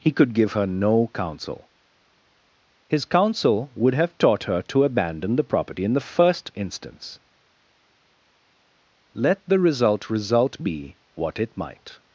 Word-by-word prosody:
He 155 - +3
could 140 -5 +3
give 110 -2 +2
her 105 -2 0
no 105 +5 +1
counsel. 80 -5 -8 1.2
His 150 -2 0
counsel 175 - +1
would 125 +3 +2
have 170 +3 0
taught - - +3
her - - -2
to 135 +1 +3
abandon 85 - -1
the - - +2
property 90 - -3
in 105 +5 0
the 140 - -1
first 175 0 +2
instance, 100 -3 -10 1.9
let 185 +12 0
the 195 0 +4
result 125 - +2
result 115 +4 0
be 70 -4 -7 0.2
what - - -5
it - - -5
might. - - -11
120 Hz, 140 wpm, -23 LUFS, 105-155 Hz, 1.9 s, the